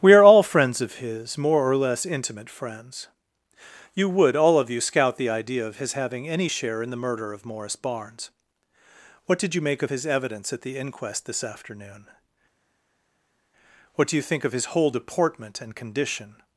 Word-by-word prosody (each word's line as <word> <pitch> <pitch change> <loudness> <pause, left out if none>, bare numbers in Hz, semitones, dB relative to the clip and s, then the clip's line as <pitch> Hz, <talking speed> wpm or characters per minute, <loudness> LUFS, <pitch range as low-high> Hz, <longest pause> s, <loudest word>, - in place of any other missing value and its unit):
We 195 +1 +12
are 205 0 +11
all 205 +1 +12
friends 135 - +2
of 125 - -5
his, 115 0 -9
more 145 -2 +2
or 135 - +3
less 130 +3 -1
intimate 115 -9 -6
friends. 120 0 -12 0.9
You 195 +1 0
would 190 -3 +4
all 155 +2 +6
of 135 - +2
you 120 0 -5
scout 130 -1 +2
the 130 -3 -2
idea 115 +2 -4
of 110 -1 -10
his 135 -3 -4
having 125 0 -6
any 165 +1 -2
share 115 -7 -4
in 120 - -8
the 120 - -8
murder 115 -4 -6
of 100 +1 -16
Morris 110 -3 -8
Barnes. 115 -3 -9 1.0
What 180 -1 +1
did 180 -3 -2
you - - 0
make 145 -4 -2
of - - -2
his 135 0 -5
evidence 130 -8 -3
at - - -8
the 130 +1 -9
inquest 135 -1 -8
this - - -4
afternoon? 100 -1 -16 1.9
What - - +1
do 155 - 0
you - - +1
think 150 0 -4
of - - -2
his 125 -2 -2
whole 160 -4 +1
deportment 135 - -3
and 110 -1 -15
condition?" 115 -3 -6
125 Hz, 190 wpm, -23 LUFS, 115-150 Hz, 1.9 s, We